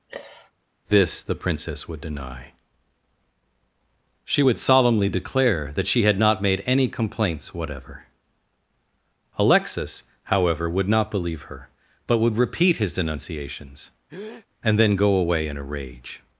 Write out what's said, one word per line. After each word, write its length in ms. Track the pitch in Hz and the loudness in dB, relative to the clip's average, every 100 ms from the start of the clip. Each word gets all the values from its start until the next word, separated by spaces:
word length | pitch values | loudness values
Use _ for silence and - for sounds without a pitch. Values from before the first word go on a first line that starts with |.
| _ - - - _ _ _ _ _ | _ -16 -14 -20 _ _ _ _ _
This 340 | 104 90 - | 4 4 0
the 120 | - | -4
princess 540 | 87 92 78 - 73 - | -4 -2 -2 -4 -6 -8
would 120 | 78 | -10
deny. 520 | 80 71 65 64 65 _ _ _ _ _ _ _ _ _ _ _ _ _ _ _ _ _ | -8 -8 -8 -12 -16 _ _ _ _ _ _ _ _ _ _ _ _ _ _ _ _ _
She 180 | - - | -4 2
would 180 | 135 110 | 2 2
solemnly 500 | - 131 120 110 98 | 4 4 6 4 2
declare 640 | 95 - 131 127 85 71 | 0 -2 0 2 0 -2
that 120 | 76 - | -2 0
she 160 | 123 | 2
had 160 | 104 98 | 2 4
not 240 | 107 104 | 2 2
made 200 | 98 95 | 0 0
any 240 | 123 131 131 | 0 0 0
complaints 640 | - 110 - 101 78 - | -2 -4 0 -2 -2 -8
whatever. 520 | 85 78 69 67 69 - _ _ _ _ _ _ _ _ _ _ _ _ - | -6 -6 -6 -12 -18 -20 _ _ _ _ _ _ _ _ _ _ _ _ 0
Alexis, 680 | 107 185 - - 76 - - _ | 4 4 2 -6 -6 -8 -12 _
however, 440 | - 101 90 78 85 | 0 2 2 2 0
would 200 | 87 95 | 0 2
not 220 | 110 107 | 2 0
believe 320 | 101 87 80 | -2 -4 -6
her, 260 | - 67 - _ _ _ - | -10 -16 -16 _ _ _ -2
but 120 | 117 | 2
would 180 | 117 110 | 2 2
repeat 400 | 123 - 180 - | 0 2 0 2
his 160 | 98 | -2
denunciations, 1000 | 87 80 78 - 78 71 - 69 69 - _ _ 170 214 240 _ _ | 0 -2 -4 -6 -8 -8 -10 -14 -16 -20 _ _ -14 -12 -14 _ _
and 140 | 113 107 | 0 4
then 180 | 110 98 | 4 4
go 180 | 101 | 4
away 340 | 98 87 82 78 | 4 2 0 -2
in 100 | 71 | -6
a 60 | |
rage. 580 | 69 71 67 62 - - _ | -6 -8 -8 -14 -18 -18 _